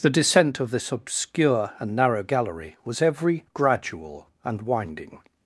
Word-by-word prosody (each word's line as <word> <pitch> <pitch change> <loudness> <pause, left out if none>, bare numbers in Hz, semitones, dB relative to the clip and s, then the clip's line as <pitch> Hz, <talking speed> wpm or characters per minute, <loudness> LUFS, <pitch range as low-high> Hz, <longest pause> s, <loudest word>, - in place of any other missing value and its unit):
The 155 - +5
descent 150 -1 +5
of 130 -3 -3
this 125 -5 -3
obscure 125 -11 0
and 110 -1 -7
narrow 120 -4 +2
gallery 85 - -3
was 120 +6 -3
every 165 +1 +1
gradual 85 - -2
and 110 -3 -6
winding. 110 -10 -5
125 Hz, 145 wpm, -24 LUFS, 105-145 Hz, -, The